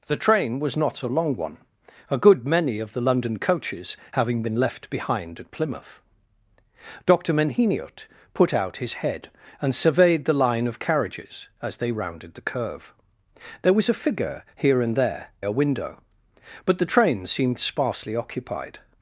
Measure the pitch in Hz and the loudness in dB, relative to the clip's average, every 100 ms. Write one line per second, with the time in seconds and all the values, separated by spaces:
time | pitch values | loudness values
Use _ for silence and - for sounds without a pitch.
0 | - 147 - 214 131 131 147 151 147 - | -4 0 4 4 2 -2 -2 0 -2 -2
1 | 120 143 165 110 78 78 _ _ - - | -4 -2 -2 -2 -4 -8 _ _ -20 -20
2 | - 135 202 165 120 165 156 107 110 127 | -6 6 8 8 4 0 2 -2 -4 0
3 | 123 127 117 110 - 180 - 87 87 - | 2 2 0 -2 0 0 -2 -10 -10 -14
4 | - - 117 120 113 113 127 - - 117 | -6 -2 0 0 0 0 0 -2 -8 -6
5 | - 113 85 85 87 - 156 85 - - | -2 -4 -4 -12 -14 -6 -4 -4 -12 -20
6 | _ _ _ _ _ _ _ _ - - | _ _ _ _ _ _ _ _ -20 -6
7 | - 175 175 151 151 127 226 117 71 - | 2 2 4 0 2 2 0 0 -4 -16
8 | - - - - 175 123 95 - 120 - | -20 -20 -16 2 2 2 -2 -6 -8 -4
9 | 147 85 - _ - - 139 127 165 147 | -6 -6 -12 _ -20 -4 -2 2 2 6
10 | 180 165 139 143 127 117 120 110 - 156 | 4 4 0 2 2 2 -2 -2 0 0
11 | 98 - - - - _ 120 - 120 110 | 0 -6 -16 -18 -20 _ -10 -6 -4 -4
12 | 90 85 85 - - 127 110 73 - _ | -6 -8 -14 -10 -8 -4 -6 -8 -16 _
13 | _ _ _ - - - 180 202 214 220 | _ _ _ -20 -20 0 2 4 2 0
14 | 311 175 107 - - - 143 127 117 113 | -2 -2 -4 -6 -14 0 2 4 2 2
15 | 120 78 - _ 101 113 147 123 73 - | 0 -2 -12 _ -4 0 0 0 -6 -12
16 | _ _ _ _ - - - 185 175 - | _ _ _ _ -20 -6 -2 0 2 4
17 | 214 104 92 - 127 120 - - 127 - | 4 0 -4 -2 0 0 -4 -2 -2 -2
18 | - 113 117 135 - 85 65 - _ _ | -6 -6 -6 -10 -8 -10 -10 -16 _ _